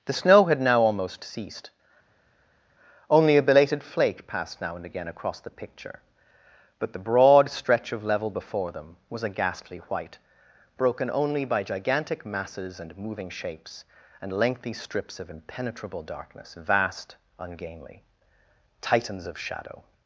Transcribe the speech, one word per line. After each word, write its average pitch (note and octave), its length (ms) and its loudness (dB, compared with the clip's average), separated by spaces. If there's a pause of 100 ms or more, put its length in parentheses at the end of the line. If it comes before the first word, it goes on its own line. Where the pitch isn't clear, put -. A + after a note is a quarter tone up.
The C#3 80 -4
snow F#3+ 320 8
had D#3+ 140 2
now B2 220 4
almost G2+ 420 0
ceased; - 460 -14 (1400)
only D#3 260 8
a C#3+ 60 8
belated C#3 420 4
flake - 440 -2
passed - 340 -8
now E2+ 140 -6
and F2 100 -12
again F2 220 -8
across F2 340 -8
the - 80 -14
picture. - 540 -16 (760)
But A2 140 -6
the F#2+ 140 -10
broad C3+ 420 8
stretch - 440 0
of G#2+ 100 -8
level G#2+ 260 -2
before F#2+ 420 -6
them D#2+ 260 -14 (120)
was A2+ 140 -8
a A2 60 -4
ghastly F#2 500 -6 (100)
white, E2+ 300 -8 (580)
broken B2 320 0
only D3 360 -2
by A#2 180 0
gigantic C3 640 -4
masses G2 520 -8
and E2+ 160 -14
moving G2 360 -10
shapes - 540 -12 (360)
and G2 100 -8
lengthy A#2+ 420 -2
strips - 460 -10
of F2+ 120 -12
impenetrable F#2+ 720 -10
darkness, - 520 -14
vast F#2+ 600 -2 (240)
ungainly E2+ 640 -12 (800)
Titans G#2 440 -2
of F2 140 -10
shadow. - 440 -12 (240)